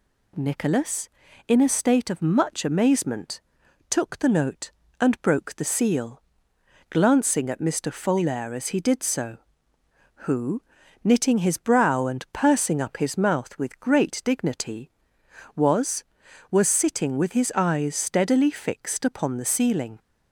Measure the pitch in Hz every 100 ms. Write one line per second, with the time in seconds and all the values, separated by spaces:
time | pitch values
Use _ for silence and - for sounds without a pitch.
0 | _ _ _ - 139 147 143 208 311 -
1 | - _ _ - - 233 269 - - 247
2 | - 180 160 220 - - 151 160 247 269
3 | - 113 85 - _ _ _ _ _ -
4 | - - 285 185 135 - - _ _ _
5 | 254 240 - 208 - - - - 233 147
6 | 117 127 _ _ _ _ _ _ _ 160
7 | 208 277 - 156 127 127 160 - - -
8 | - 190 165 123 117 120 - 190 240 254
9 | - - 117 113 _ _ _ _ _ _
10 | _ _ - 131 120 214 _ _ _ _
11 | 196 233 - 226 175 170 - 240 190 131
12 | 131 127 - - 285 294 - 151 127 -
13 | 143 - 202 151 - - 135 - 247 285
14 | 214 - - 262 156 120 - 110 135 _
15 | _ _ _ - - - 147 175 277 -
16 | _ _ _ - _ 190 196 - 330 -
17 | 147 131 185 247 247 - 180 156 147 -
18 | - 180 190 262 285 - - - - -
19 | 254 - 139 123 123 - 247 196 117 110
20 | _ _ _